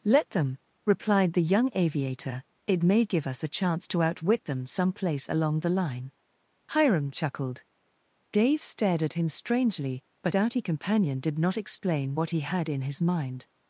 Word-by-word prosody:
"Let 275 +9 +4
them," 135 -8 -1 0.3
replied 200 -3 +3
the 175 - +3
young 205 +10 +3
aviator. 135 -6 -2 0.2
"It 185 -4 +1
may 200 +7 +5
give 170 -9 -1
us 130 +1 -4
a - - 0
chance 175 +2 -1
to 170 - +1
outwit 170 +7 +1
them 130 -4 -4
someplace 180 -1 -1
along 155 -1 +1
the 170 - -1
line." 135 -8 -2 0.6
Hiram 210 - +3
chuckled. 135 -4 -4 0.7
Dave 265 +9 +3
stared 180 -7 0
at 155 - -1
him 170 -1 0
strangely, 155 - -1 0.2
but 180 - 0
doughty 225 +7 +1
companion 175 -4 0
did 155 +3 -2
not 180 +4 +1
explain 160 -10 -2
what 160 0 -1
he 165 -1 -1
had 160 +2 -2
in 140 -2 -2
his 140 +4 -4
mind. 145 -8 -1
170 Hz, 165 wpm, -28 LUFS, 140-195 Hz, 0.7 s, may